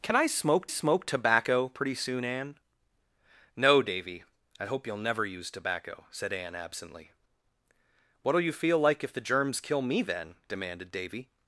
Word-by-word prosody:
Can 220 - 0
I 295 +6 +6
smoke 185 - +2
smoke 155 +4 +1
tobacco 125 -1 +4
pretty 135 0 -3
soon, 125 0 -3
Anne?" 130 +4 -5 1.0
"No, 135 +2 +8
Davy, 90 -6 -6 0.4
I - - -5
hope 135 +1 -5
you'll 105 - -6
never 115 +1 -1
use 90 -2 -9
tobacco," - - -6
said - - -6
Anne 90 -2 -5
absently. 85 -1 -11 1.1
"What'll 175 - +3
you 165 -2 0
feel 165 +2 +2
like 150 -1 +4
if 140 - -6
the 130 - -5
germs 135 +3 +1
kill 145 -2 -1
me 130 - +1
then?" 85 - -5
demanded 90 -1 -8
Davy. 110 +8 -8
130 Hz, 160 wpm, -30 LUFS, 95-145 Hz, 1.1 s, No